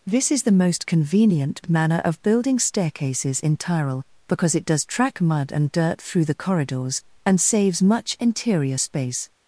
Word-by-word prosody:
This 250 +10 +1
is 285 -4 +3
the 230 - +1
most 180 -4 +2
convenient 170 0 +1
manner 165 0 +2
of 170 -1 -2
building 240 +5 +2
staircases 145 - -1
in 155 -1 0
Tyrol, 150 -6 -3 0.3
because 175 -3 +1
it 165 - -2
does 155 -4 +1
track 250 -4 -2
mud 155 -5 0
and 150 -2 -1
dirt 165 +1 -1
through 170 -3 -1
the 150 - -1
corridors, 135 -6 -3 0.2
and 195 -2 +3
saves 195 -1 +3
much 220 +5 +2
interior 205 - 0
space. 130 -2 -3
170 Hz, 165 wpm, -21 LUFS, 145-200 Hz, 0.3 s, is